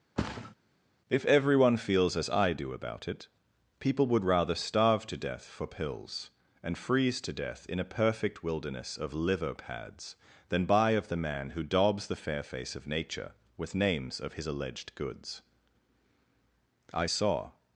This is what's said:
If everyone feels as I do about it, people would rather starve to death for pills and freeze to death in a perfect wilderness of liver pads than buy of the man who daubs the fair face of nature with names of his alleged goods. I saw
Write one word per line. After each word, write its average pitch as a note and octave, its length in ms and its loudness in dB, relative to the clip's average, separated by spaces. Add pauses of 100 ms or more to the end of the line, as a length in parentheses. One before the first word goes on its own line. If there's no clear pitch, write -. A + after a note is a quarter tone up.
(1080)
If C3+ 160 2
everyone C3+ 500 8
feels F#2 400 4
as D#2+ 140 -2
I F#2+ 240 4
do C2 180 -6
about A#1+ 360 -8
it, - 200 -8 (500)
people C3+ 280 2
would A#2 180 2
rather F2 300 4
starve A2 540 2
to - 100 -8
death C2 260 -6
for - 240 -8
pills B1 640 -8 (320)
and F2 160 -4
freeze B2+ 440 0
to - 120 -8
death C2 340 -8
in F2+ 100 -4
a F#2 60 -2
perfect A2 580 -2
wilderness D2 540 -6
of D2 180 -6
liver D#2+ 400 0
pads - 640 -14 (320)
than F2+ 160 0
buy G#2+ 280 4
of G#2+ 160 0
the F2 100 -2
man C#2+ 320 -4
who D#2+ 120 -6
daubs G2 460 2
the F#2 80 -4
fair D2 260 -4
face - 320 -8
of C#2 140 -10
nature D2+ 440 -6 (260)
with E2 160 -8
names F2 440 0
of D2 160 -8
his D2+ 120 -8
alleged C#2+ 500 -8
goods. - 460 -10 (1500)
I E2+ 120 0
saw E2 480 0 (240)